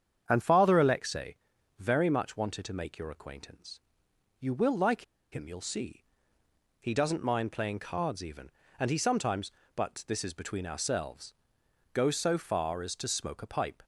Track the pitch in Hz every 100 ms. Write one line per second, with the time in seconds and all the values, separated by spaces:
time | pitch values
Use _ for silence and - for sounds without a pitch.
0 | _ _ - 120 - 170 196 180 143 127
1 | - 78 65 - _ _ _ _ 98 131
2 | 175 135 - - 107 - - 95 82 -
3 | 80 73 69 69 - - - - _ _
4 | _ _ _ _ 131 127 247 220 196 247
5 | - _ _ - 76 90 - 208 - -
6 | _ _ _ _ _ _ _ _ - 110
7 | 151 165 123 117 113 - 107 104 - 175
8 | 170 95 87 71 65 _ _ - 123 151
9 | 247 254 127 98 98 _ _ - 98 -
10 | - 110 95 87 87 101 90 78 - 113
11 | 71 62 - _ _ _ _ _ _ -
12 | 135 143 170 165 - 92 80 87 90 -
13 | - - 76 - - - 95 -